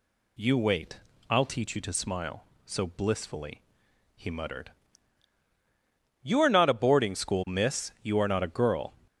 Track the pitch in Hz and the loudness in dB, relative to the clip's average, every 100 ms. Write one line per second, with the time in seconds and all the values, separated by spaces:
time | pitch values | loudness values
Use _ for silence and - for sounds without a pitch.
0 | _ _ _ - 110 135 107 90 73 - | _ _ _ -4 0 2 2 0 -2 -18
1 | _ _ _ 113 135 - 104 101 90 - | _ _ _ 0 0 -4 -6 -6 -6 -6
2 | - 92 82 - _ _ - - 90 - | -4 -4 -6 -10 _ _ -10 -6 -6 -2
3 | 101 107 - - 73 - _ _ _ _ | -2 -2 -4 -10 -12 -14 _ _ _ _
4 | _ _ 90 82 78 65 - _ _ _ | _ _ -10 -8 -8 -10 -16 _ _ _
5 | _ _ _ _ _ _ _ _ _ _ | _ _ _ _ _ _ _ _ _ _
6 | _ _ 127 269 311 185 165 117 123 143 | _ _ -2 2 6 6 4 4 4 4
7 | 110 92 - 95 92 92 117 - - _ | 2 -4 -2 -2 0 0 0 -2 -10 _
8 | 107 104 101 95 90 - 120 85 - _ | -2 0 2 0 -2 0 0 0 -6 _
9 | _ _ | _ _